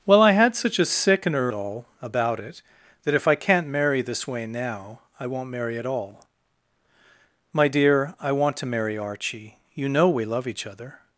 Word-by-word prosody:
Well, 200 +1 +8
I 215 -1 +9
had 230 +4 +5
such 235 -4 0
a 175 - +5
sickener 175 -11 +2
all 105 +4 -8
about 115 -1 -2
it, 110 - -13 0.4
that 145 - +1
if 145 - +1
I 155 - +7
can't 180 -1 +2
marry 145 -1 +1
this 120 +2 -5
way 120 -4 -6
now, 115 -1 -8 0.2
I 125 - -7
won't 130 0 -7
marry 120 -2 -5
at 120 - -7
all. 100 -7 -7 1.3
My 150 -2 +4
dear, 145 +2 +3
I 140 - -3
want 145 0 0
to - - -5
marry 110 -3 -3
Archie; 105 +2 -7 0.2
you 140 -2 -4
know 155 +6 +4
we 120 -10 -1
love 120 +3 -4
each 110 -4 -6
other." 115 +6 -15
130 Hz, 190 wpm, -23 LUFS, 115-145 Hz, 1.3 s, I